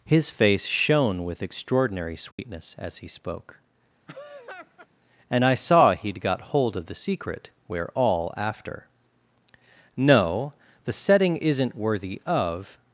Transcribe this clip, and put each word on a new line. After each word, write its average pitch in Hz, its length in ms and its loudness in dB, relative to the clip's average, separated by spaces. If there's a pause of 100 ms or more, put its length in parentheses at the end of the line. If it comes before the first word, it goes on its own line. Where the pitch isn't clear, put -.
His 156 240 4
face 101 360 4
shone 117 580 2
with 87 200 -6
extraordinary 95 720 -2
sweetness - 640 -14
as 90 200 -10
he 87 100 -14
spoke; - 520 -10 (1700)
and 123 120 0
I 131 120 2
saw 135 400 6
he'd 98 260 -6
got - 320 -4
hold 127 240 0
of 101 100 -8
the 95 80 -12
secret - 560 -6 (160)
we're 85 280 -6
all 95 420 0
after. - 520 -8 (1080)
No, 127 560 4 (340)
the - 80 -4
setting 190 440 4
isn't 135 380 0
worthy 104 500 -4
of 98 540 -4 (160)